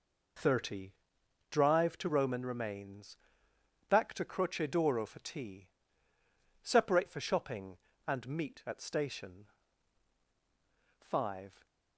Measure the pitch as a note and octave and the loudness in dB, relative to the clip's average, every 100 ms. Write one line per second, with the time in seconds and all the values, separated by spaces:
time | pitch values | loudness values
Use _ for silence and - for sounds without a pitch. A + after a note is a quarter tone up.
0 | _ _ _ - D#3 B2 - G2+ F#2+ _ | _ _ _ 0 2 2 -2 -10 -12 _
1 | _ _ _ _ _ D3+ C#3+ D#3+ E3+ - | _ _ _ _ _ 4 6 6 4 0
2 | F3+ D3 C3+ B2+ B2+ A#2+ A2 G2+ G2 G2+ | 2 2 2 0 -4 -4 -4 -6 -10 -16
3 | G2+ - _ _ _ _ _ _ _ G3+ | -18 -20 _ _ _ _ _ _ _ 2
4 | - - F3 - F3+ - D3+ E3+ D#3 A#2+ | 2 -8 -6 -2 -2 -2 -2 2 2 0
5 | G#2+ - - D#3 A2+ F#2+ F#2 _ _ _ | -4 -10 -12 -10 -10 -12 -20 _ _ _
6 | _ _ _ _ _ _ - A#3+ - F3+ | _ _ _ _ _ _ 4 4 6 2
7 | - D3+ - F#3 - A2 F#2+ F2+ _ _ | 2 -8 0 0 0 -8 -8 -16 _ _
8 | - C3+ A#2+ D#3 D#3 - - G#2+ - D#3 | -4 -4 -2 -4 -4 -6 -10 -8 -4 -2
9 | C#3+ - G2 F2+ G#2 _ _ _ _ _ | -2 -6 -12 -16 -20 _ _ _ _ _
10 | _ _ _ _ _ _ _ _ _ _ | _ _ _ _ _ _ _ _ _ _
11 | - D#3 A2 F#2+ G2 - _ _ _ | -2 -2 0 -4 -12 -18 _ _ _